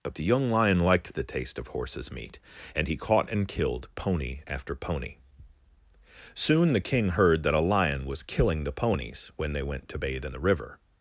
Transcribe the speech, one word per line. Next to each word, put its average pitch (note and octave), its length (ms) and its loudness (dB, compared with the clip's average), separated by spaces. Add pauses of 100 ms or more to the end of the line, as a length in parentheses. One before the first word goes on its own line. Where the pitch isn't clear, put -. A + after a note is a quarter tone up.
But - 120 -6
the D#2 80 -6
young B2 260 2
Lion A2 300 4
liked F2 340 4
the D2+ 100 -4
taste - 360 -6
of - 80 -10
horses A#1+ 440 -6
meat, A1 280 -12 (360)
and D#2 120 0
he D#2 100 -2
caught - 320 2
and G2+ 180 0
killed B1+ 480 -2
pony C#2 520 -2
after C#2+ 280 -6
pony. - 420 -6 (1160)
Soon D#3+ 400 4
the G2 80 2
king A2+ 280 0
heard E2 340 4
that D2+ 100 2
a D2+ 60 4
Lion E2 460 2
was C2+ 180 -6
killing E2+ 400 0
the C2+ 80 -2
ponies C#2+ 640 -4
when D2+ 180 -4
they C#2+ 80 -2
went C2+ 280 -6
to D2 100 -8
bathe C2+ 280 -4
in C2 100 -8
the C2 60 -10
river. F2 400 0 (220)